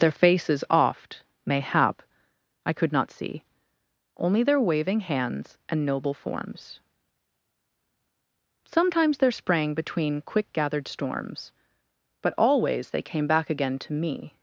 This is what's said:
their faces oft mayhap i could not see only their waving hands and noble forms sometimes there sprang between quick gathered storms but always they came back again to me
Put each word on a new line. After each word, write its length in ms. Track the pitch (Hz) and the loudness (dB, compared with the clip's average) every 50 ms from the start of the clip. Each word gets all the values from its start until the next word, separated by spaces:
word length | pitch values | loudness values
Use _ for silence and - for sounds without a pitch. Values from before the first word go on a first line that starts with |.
their 80 | 170 160 | 4 2
faces 540 | 151 - - 175 180 180 - - 151 139 - | 4 6 6 6 6 4 2 0 -2 -2 0
oft 540 | _ 165 165 135 117 - - - _ - - _ _ _ _ _ | _ 4 4 4 4 0 -4 -14 _ -18 -20 _ _ _ _ _
mayhap 560 | 127 135 139 135 - - 165 135 107 - - _ _ _ _ _ _ _ _ _ _ _ _ _ | -2 -2 -2 -2 0 2 2 2 2 0 -4 _ _ _ _ _ _ _ _ _ _ _ _ _
i 80 | - 160 | -4 -2
could 180 | - 170 143 | 0 -2 0
not 200 | 151 143 - - | 0 -2 -2 -2
see 320 | - - - - - 156 _ _ _ _ _ _ _ _ _ _ _ _ _ _ _ | -8 -10 -8 -8 -8 -10 _ _ _ _ _ _ _ _ _ _ _ _ _ _ _
only 240 | - - 180 190 220 | -2 0 0 2 2
their 180 | 240 285 285 285 | 2 2 2 2
waving 420 | 240 180 156 151 151 180 208 220 | 2 2 2 0 0 0 -2 -2
hands 580 | 190 - 151 131 127 120 135 139 139 - - _ _ - | -2 -2 -2 -2 0 -2 -4 -6 -8 -12 -18 _ _ -4
and 160 | 160 156 147 | -2 -2 0
noble 300 | 143 139 135 139 139 143 | 0 -2 -2 -2 -4 -4
forms 640 | - - - - - - - - - - - - - _ _ _ _ _ _ _ _ _ _ _ _ _ _ _ _ _ _ _ _ _ _ _ _ _ _ _ _ _ _ _ _ _ _ _ _ _ | -4 -6 -6 -6 -6 -8 -8 -12 -16 -18 -20 -20 -20 _ _ _ _ _ _ _ _ _ _ _ _ _ _ _ _ _ _ _ _ _ _ _ _ _ _ _ _ _ _ _ _ _ _ _ _ _
sometimes 520 | _ - 320 359 370 - 339 320 302 285 | _ 0 2 2 2 2 2 2 2 2
there 160 | - 269 247 | 2 2 0
sprang 420 | 233 - _ - 175 160 151 151 147 | 0 -2 _ 0 0 2 0 0 -2
between 460 | 156 156 - - 180 156 151 147 147 | -4 -6 -4 -4 -2 0 0 -2 -4
quick 320 | - - - 214 208 _ | -6 -2 -2 -2 -2 _
gathered 340 | - 160 151 143 147 147 139 | -4 -2 -2 -2 -2 -4 -6
storms 640 | - - - 143 131 - - - - - - - - _ _ _ _ _ _ _ _ _ _ _ _ _ _ | -8 -8 -6 -6 -4 -4 -6 -8 -8 -12 -14 -18 -20 _ _ _ _ _ _ _ _ _ _ _ _ _ _
but 120 | - 175 - - | -4 -2 2 2
always 520 | 202 254 294 254 175 139 127 123 127 - | 4 4 4 2 2 0 -2 -2 -4 -4
they 120 | - 151 | -6 -6
came 240 | - - - 156 147 | -6 -4 -4 -2 0
back 220 | 147 156 160 156 - | 2 2 2 2 0
again 280 | 156 139 139 131 131 135 | -2 -2 -2 -2 -2 -6
to 140 | - - | -6 -6
me 440 | 151 151 160 165 139 - - 151 _ _ | -4 -2 -2 -4 -4 -6 -10 -14 _ _